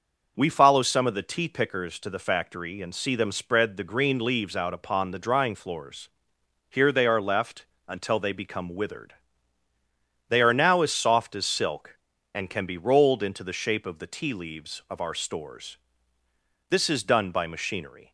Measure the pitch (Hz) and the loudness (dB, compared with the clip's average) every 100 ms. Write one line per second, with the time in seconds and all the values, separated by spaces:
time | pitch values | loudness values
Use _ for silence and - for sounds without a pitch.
0 | _ _ _ - 135 - 139 139 120 135 | _ _ _ 0 0 8 8 8 4 2
1 | 127 98 95 - 165 - 113 95 90 - | 2 -2 -4 -6 -6 -2 -4 -2 -8 -8
2 | 104 92 - 90 82 90 85 98 87 - | -8 -6 0 0 0 -8 -10 -8 -10 -6
3 | - 120 107 95 - 117 113 95 90 113 | -4 0 0 -2 2 4 4 0 -4 0
4 | 143 131 113 123 98 98 87 87 - 98 | 0 0 0 -2 -2 -4 -4 -6 -2 -2
5 | 95 92 110 131 127 98 95 82 69 - | 0 -4 0 2 0 -4 -8 -8 -10 -18
6 | - _ _ _ _ _ _ 131 139 131 | -20 _ _ _ _ _ _ 2 4 4
7 | 123 113 98 101 117 - _ _ - 90 | 4 2 2 0 -2 -10 _ _ -12 -10
8 | - 110 101 98 98 98 87 87 101 - | -2 0 0 -4 -6 -8 -6 -6 -6 -6
9 | 55 - _ _ _ _ _ _ _ _ | -16 -20 _ _ _ _ _ _ _ _
10 | _ _ _ 120 117 123 165 180 151 - | _ _ _ 4 4 6 4 4 2 0
11 | 117 117 - 101 - - 95 76 - - | 4 4 2 -6 -4 -2 -2 -4 -14 -20
12 | _ _ _ 101 92 110 92 87 90 139 | _ _ _ -10 -6 -6 -6 -4 2 6
13 | 139 127 101 98 98 110 - 107 95 80 | 6 2 -2 -6 -8 -6 -2 -2 -4 -10
14 | 87 - 156 101 82 78 73 - _ 95 | -12 -8 -8 -6 -10 -12 -14 -16 _ -8
15 | 85 80 - 87 71 60 - - _ _ | -6 -6 -6 -8 -10 -14 -18 -18 _ _
16 | _ _ _ _ _ _ _ 185 - 139 | _ _ _ _ _ _ _ 0 2 -2
17 | - 117 95 87 85 82 - 98 71 67 | 4 2 4 -2 -4 -6 -6 -6 -10 -18
18 | - | -20